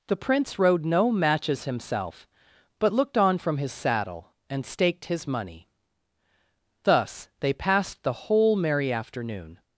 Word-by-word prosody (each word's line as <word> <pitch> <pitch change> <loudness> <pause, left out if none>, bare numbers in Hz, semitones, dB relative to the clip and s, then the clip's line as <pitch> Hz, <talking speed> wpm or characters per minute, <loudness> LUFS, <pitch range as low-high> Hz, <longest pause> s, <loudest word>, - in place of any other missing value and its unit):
The 200 - +1
Prince 265 +1 -1
rode 180 -4 +4
no 180 +9 +3
matches 155 - +1
himself, 125 -4 -6 0.5
but 215 -1 +3
looked 270 +2 0
on 190 -3 +5
from 160 -3 -2
his 140 -3 -4
saddle, 95 -5 -3 0.2
and 135 -1 -5
staked 175 -2 0
his 170 -4 -5
money. 95 -11 -7 1.1
Thus - - +2
they 140 - +1
passed 195 +6 0
the 135 -4 0
whole 215 - +3
merry 145 -7 0
afternoon. 110 -8 -7
155 Hz, 140 wpm, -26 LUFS, 125-195 Hz, 1.1 s, on